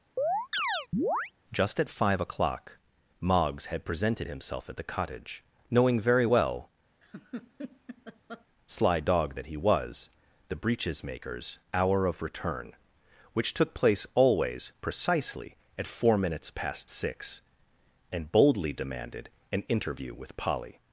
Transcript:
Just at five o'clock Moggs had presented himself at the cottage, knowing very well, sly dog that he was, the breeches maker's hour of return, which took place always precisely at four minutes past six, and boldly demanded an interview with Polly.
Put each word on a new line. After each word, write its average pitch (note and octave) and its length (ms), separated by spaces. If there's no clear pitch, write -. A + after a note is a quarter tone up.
Just - 280
at D#3 80
five G2 320
o'clock - 580
Moggs E2 460
had E2 200
presented F#2 420
himself C2+ 440
at B1+ 80
the - 60
cottage, C#2 600
knowing B2 320
very A#2+ 260
well, D#2 440
sly F2 340
dog D#2 340
that B1+ 120
he D#2 100
was, D2 540
the F2 80
breeches G#2 480
maker's B1 540
hour F#2+ 340
of F2 140
return, C#2 520
which - 220
took - 200
place G#2+ 400
always D#2 680
precisely - 720
at - 80
four A2+ 320
minutes E2+ 360
past - 360
six, - 540
and D#2+ 220
boldly G#2+ 400
demanded B1 560
an G2+ 160
interview C2+ 460
with B1 220
Polly. B1+ 440